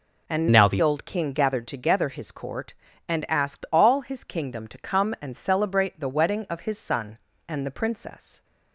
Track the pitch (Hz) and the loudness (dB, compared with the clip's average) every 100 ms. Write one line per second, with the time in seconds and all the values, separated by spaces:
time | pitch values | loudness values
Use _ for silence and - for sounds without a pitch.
0 | _ _ _ 160 165 113 104 190 160 147 | _ _ _ -2 6 8 8 6 2 0
1 | - 180 151 139 139 131 117 127 151 185 | -4 -4 -2 0 0 0 -4 -4 0 0
2 | 143 143 110 - 113 110 - - _ _ | 0 -4 -8 -8 -8 -8 -10 -20 _ _
3 | - 165 - 156 143 - - 160 214 277 | -4 -4 0 0 0 -4 0 4 6 4
4 | 247 269 - 175 139 117 113 - - 190 | -2 -8 -6 -6 -4 -6 -8 -12 -2 0
5 | 214 220 139 - - 190 202 196 190 - | 0 -2 -6 -6 0 2 2 0 0 -4
6 | 139 139 170 208 208 165 - 208 - 127 | -2 2 2 0 -4 -6 -4 -2 0 -2
7 | 107 110 _ _ - 151 135 - 226 226 | -2 -14 _ _ -6 -4 -4 -2 -4 -2
8 | - - - - _ _ _ | -8 -8 -8 -8 _ _ _